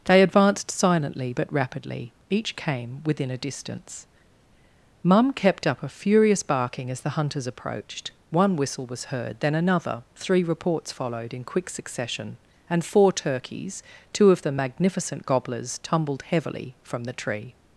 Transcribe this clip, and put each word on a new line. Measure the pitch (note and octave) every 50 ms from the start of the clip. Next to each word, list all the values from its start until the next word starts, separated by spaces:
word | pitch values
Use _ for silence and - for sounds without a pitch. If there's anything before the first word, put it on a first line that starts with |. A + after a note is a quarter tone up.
| _
They | - F#3 F#3+
advanced | F#3+ F3+ - G3+ G3 G3+ G3+ - - -
silently | - - - F#3 F3 E3 C#3+ - - C#3 B2+ B2
but | B2 D3+ D3+ -
rapidly. | D3+ C#3+ C3 - - C#3 - C3+ B2+ C3 A#2+ A#2 _ _ _ _
Each | F#3+ G#3+ A3 - -
came | - - E3 C#3 B2 A#2+ A#2 B2+ C#3+ D#3
within | D#3 D3 - C#3+ B2+
a | B2+
distance. | B2 - C3 - - - - A2+ - - - - - - _ _ _ _ _ _ _ _ _ _ _ _ _ _ _ _ _ _ _ -
Mum | E3+ F#3 G#3+ B3 C#4
kept | C4 - - G3 E3+ - -
up | D#3+ B2+ - -
a |
furious | C#3 - - - G3+ G#3 A3 G#3+ G#3+ G3+ F#3
barking | - - C#3+ C3 B2 B2 - - C3 B2
as | C3 -
the | - D3+ -
hunters | D#3+ D3+ C#3+ - D3 A#2+
approached. | B2+ - - - - A#2 A2 - - - - _ - _ _ _ _
One | D#3+ E3+ G3 G3+ F#3
whistle | D3 C#3 B2 - - C3
was | A#2+ B2+ - -
heard, | - C#3 B2 A#2 A#2 A2+ -
then | - D3 D3+
another; | D#3+ E3+ F#3+ F#3 E3+ - - A#2 A#2 - _ _
three | - - - F#3 F#3 F3+
reports | E3 D#3+ - - F3+ E3 D3 - -
followed | - - C3+ A#2+ A#2 A#2 A#2 A#2 C3
in | B2+ B2
quick | - - - -
succession; | - - - - - - - B2 - - - G#2+ A2 A#2+ - _ _ _ _ _ _
and | F3 E3+ D#3+
four | - - G#3+ G3+ F#3+
turkeys, | F3 - - D#3+ C3 B2+ - - A2+ A2 D3 F#3+ - - _ - - - - _ -
two | - G#3 G3
of | F3+ -
them | - D#3 C#3
magnificent | C3+ C3+ B2+ B2+ - F3 G3 - F3+ - - C#3+ - -
gobblers, | - C3+ B2+ - - B2 A#2 A#2+ B2 - -
tumbled | - - - D#3+ D#3 D3 C#3 C3 - -
heavily | F3+ E3 C#3+ - - - - C3 - _ _
from | - - A#2+ A#2+
the | B2 B2
tree. | - - B2+ G#2+ G#2 A2 B2+ _ _ _ _ _